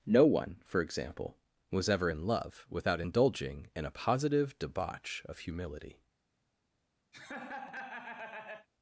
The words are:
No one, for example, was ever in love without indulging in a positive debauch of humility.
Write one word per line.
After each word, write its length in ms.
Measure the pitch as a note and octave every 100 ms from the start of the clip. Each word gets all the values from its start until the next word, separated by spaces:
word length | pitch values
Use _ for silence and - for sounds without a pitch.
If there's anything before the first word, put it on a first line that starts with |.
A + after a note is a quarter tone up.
No 200 | - A2+
one, 320 | D3+ E2 - -
for 180 | - F#2+
example, 560 | D#2+ - B1+ - - - _ _ _
was 180 | F#2+ F#2
ever 220 | G2 F2
in 180 | D#2 F2+
love 400 | A2+ - - -
without 320 | E2+ F#2+ E2
indulging 680 | F2 A#2 C3 - C2+ C#2+ -
in 100 | -
a 60 | -
positive 680 | - - B2+ D3 C#3+ C#3 -
debauch 640 | D2+ E2 F#2 - - - -
of 140 | -
humility. 640 | - E2+ F2 D2 - - _ _ _ _ _ _ _ _ _ _ _ - - C#4 C4 C4+ C4 B3 - A#3 A#3+ A3+ A3 G#3 G#3+ G#3+ _ _